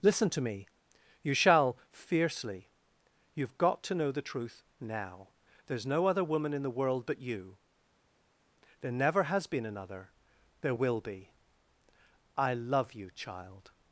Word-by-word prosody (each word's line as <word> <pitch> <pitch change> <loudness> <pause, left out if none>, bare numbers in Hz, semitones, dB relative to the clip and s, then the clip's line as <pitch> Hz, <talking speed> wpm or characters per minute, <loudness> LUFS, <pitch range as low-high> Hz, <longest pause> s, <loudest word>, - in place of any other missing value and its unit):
"Listen 210 +1 +6
to 150 - -1
me. 100 -6 -5 0.6
You 140 - +1
shall," 135 -4 +8
fiercely. 125 - -1 0.7
"You've 135 -3 -5
got 175 +1 +3
to 195 - -2
know 155 -5 +1
the 145 +2 -3
truth 120 -4 -8 0.2
now. 100 -5 -8 0.4
There's 125 -2 -4
no 155 +7 +3
other 190 0 +4
woman 155 -3 0
in 140 -1 -2
the 135 - -1
world 130 -1 0
but - - -3
you. 100 -7 -8 1.2
There 125 - -4
never 150 +10 +4
has 195 -2 0
been 115 - -2
another. 95 -3 -10 0.5
There 125 - +1
will 120 -2 +1
be. 95 -2 -11 1.0
I 135 -2 +2
love 130 +2 0
you, 100 -4 -12
child. 95 +2 -12
130 Hz, 145 wpm, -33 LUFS, 105-150 Hz, 1.2 s, shall